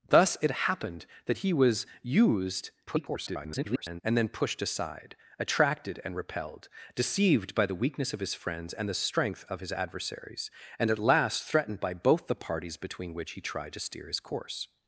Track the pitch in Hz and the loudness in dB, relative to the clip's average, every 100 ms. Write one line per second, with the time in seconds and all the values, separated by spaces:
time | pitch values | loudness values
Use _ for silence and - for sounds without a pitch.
0 | _ 151 190 - 151 - - 185 98 85 | _ 8 8 2 -2 0 -2 -2 -4 -8
1 | - - - 120 190 160 127 110 - - | -12 -10 -4 0 2 6 6 4 -4 -10
2 | 120 156 226 107 92 - - _ - 156 | 0 6 6 6 0 -4 -10 _ -4 -4
3 | - 151 - 85 78 80 101 110 - 87 | -2 -8 -6 -6 -4 -4 -2 -2 -4 -4
4 | 110 117 110 - 131 - 101 - 80 76 | 2 2 2 0 -2 -2 -4 -4 -6 -6
5 | - - _ - 113 - 143 151 101 87 | -16 -20 _ -8 -4 4 4 2 -6 -8
6 | 95 90 - - 78 78 - - - - | -6 -6 -6 -6 -8 -10 -18 -20 -10 -4
7 | 120 - 202 131 92 - 101 90 131 - | -2 2 4 4 2 0 2 2 -2 -2
8 | 135 104 98 - - 85 82 - 101 92 | -4 -4 -6 -4 -6 -6 -8 -6 -4 -2
9 | - - 123 92 - 92 90 92 90 90 | -2 0 -2 -4 -8 -8 -4 -4 -4 -6
10 | - - - - - - - - 113 107 | -8 -10 -12 -12 -14 -14 -20 -2 0 4
11 | 110 156 123 - - 156 110 101 92 90 | 4 4 4 -4 0 0 0 -4 -4 2
12 | 127 165 - - - 82 85 - 90 - | 4 4 2 -6 -2 -4 -4 -8 -10 -8
13 | 90 82 82 - - - 76 - - 80 | -6 -6 -8 -8 -8 -6 -8 -10 -10 -12
14 | 76 82 - 143 - - - _ | -8 -10 -6 -8 -6 -10 -12 _